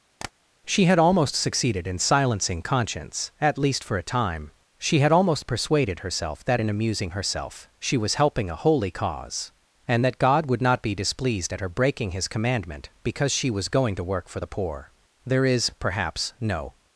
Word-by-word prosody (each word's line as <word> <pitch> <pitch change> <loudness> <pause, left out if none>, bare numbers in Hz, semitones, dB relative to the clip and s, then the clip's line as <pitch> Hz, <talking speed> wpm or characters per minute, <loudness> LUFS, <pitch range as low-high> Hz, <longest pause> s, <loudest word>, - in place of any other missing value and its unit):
She 200 -4 +4
had 185 0 +6
almost 165 -4 +5
succeeded 110 -10 +1
in 90 -1 -6
silencing 115 - +2
conscience, - - -2
at 145 -2 +2
least 140 -3 +1
for 110 - -3
a 90 - -7
time; 85 -12 -2 0.3
she 165 - +2
had 150 +3 +5
almost 165 -5 +4
persuaded 125 - 0
herself 75 +3 -5
that 125 -2 +2
in 110 -1 -1
amusing 105 -2 -2
herself 100 +2 -4
she - - 0
was 105 - +1
helping 135 - +1
a 80 - -7
holy 140 - +2
cause; - - -5 0.4
and 120 +1 +3
that 130 - 0
God 135 +3 +4
would 125 0 0
not 125 0 +3
be 105 -3 -3
displeased 100 -2 -1
at 90 - -6
her 95 - -4
breaking 120 +1 -1
His 90 -2 -3
commandment, 110 - -3
because 140 -4 0
she 135 - +1
was 100 -5 -2
going 125 -2 +1
to 90 - -6
work 95 -2 -4
for - - -8
the - - -6
poor. - - -7 0.3
There 130 +1 +2
is, 125 -3 +3
perhaps, - - -2
no - - -4
120 Hz, 185 wpm, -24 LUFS, 95-135 Hz, 0.4 s, had